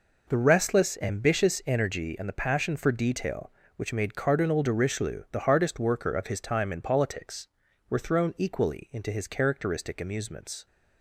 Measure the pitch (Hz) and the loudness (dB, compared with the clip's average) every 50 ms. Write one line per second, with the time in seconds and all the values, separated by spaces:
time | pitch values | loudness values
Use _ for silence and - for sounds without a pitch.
0 | _ _ _ _ _ _ 131 120 120 139 160 185 - - - 196 185 - - - | _ _ _ _ _ _ 0 4 6 6 6 6 4 4 4 4 4 4 -2 -4
1 | - - 101 101 117 143 165 - 208 185 - - - - 127 113 110 95 - 92 | -4 -2 -2 2 2 2 4 6 2 2 2 0 -2 0 2 2 2 0 0 -4
2 | 80 80 78 - 92 101 - - - 131 135 143 - - 156 - - 143 123 113 | -4 -4 -4 -4 -6 -6 -6 -4 -2 0 0 0 0 -2 -4 2 2 0 2 2
3 | 113 120 123 - - 80 - - - - _ _ _ _ _ - 117 - 123 113 | 0 0 0 0 -4 -4 -4 -6 -10 -14 _ _ _ _ _ -8 -6 -4 -2 -2
4 | 107 104 - - - 143 143 147 165 160 156 151 147 131 110 110 127 135 - - | -2 -2 -4 -2 2 2 2 4 2 2 2 2 2 2 2 2 2 0 0 -2
5 | - 73 58 - - _ - 117 - - 139 160 175 165 - - 113 117 120 - | -2 -2 -2 -6 -10 _ -8 -2 2 4 4 4 4 0 -2 -2 0 0 0 0
6 | - 85 62 90 - - 104 - - - 117 110 104 98 87 82 - - 131 143 | -2 -2 -2 -2 -2 -4 -6 -6 -4 -2 -2 -2 -2 -2 -4 -6 -2 0 2 2
7 | 143 - - - - - - - - _ _ _ _ _ _ _ _ _ 120 123 | 2 0 -4 -14 -12 -12 -14 -14 -14 _ _ _ _ _ _ _ _ _ -4 -4
8 | - - 165 170 170 165 - - 185 190 - - 117 80 71 - - _ - 113 | 0 0 0 2 2 0 0 -2 -4 -2 0 0 0 0 0 -4 -12 _ -10 -8
9 | 101 107 101 107 - - - - 131 139 135 _ - 101 85 78 - - 80 - | -6 -4 -6 -6 -6 -6 -2 0 2 2 0 _ -4 -4 -4 -4 -6 -8 -8 -8
10 | 82 92 104 107 107 - 80 - - - - - - _ _ _ _ _ _ _ | -6 -6 -4 -6 -6 -8 -10 -12 -12 -12 -14 -14 -14 _ _ _ _ _ _ _